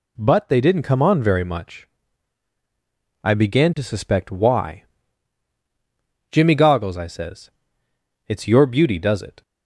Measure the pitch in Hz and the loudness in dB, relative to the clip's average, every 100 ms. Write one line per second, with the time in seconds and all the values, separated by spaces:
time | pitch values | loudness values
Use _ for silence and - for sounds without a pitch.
0 | _ - 107 151 _ 127 135 185 127 131 | _ -4 0 0 _ 0 2 -2 -2 0
1 | 156 185 104 92 90 85 78 - _ _ | 2 2 0 0 -2 -8 -12 -20 _ _
2 | _ _ _ _ _ _ _ _ _ _ | _ _ _ _ _ _ _ _ _ _
3 | _ _ - 104 104 127 165 160 123 104 | _ _ -2 0 2 2 0 0 -8 -10
4 | - 98 - 92 113 120 82 - _ _ | -2 -2 -2 -2 0 0 -4 -14 _ _
5 | _ _ _ _ _ _ _ _ _ _ | _ _ _ _ _ _ _ _ _ _
6 | _ _ _ 156 160 147 151 135 101 90 | _ _ _ 2 2 4 4 2 -2 -8
7 | 85 - 80 - - _ _ _ _ _ | -12 -10 -12 -12 -20 _ _ _ _ _
8 | _ _ _ 107 - 120 143 123 165 90 | _ _ _ -8 2 4 4 2 0 0
9 | 101 104 - _ _ _ | -2 -4 -8 _ _ _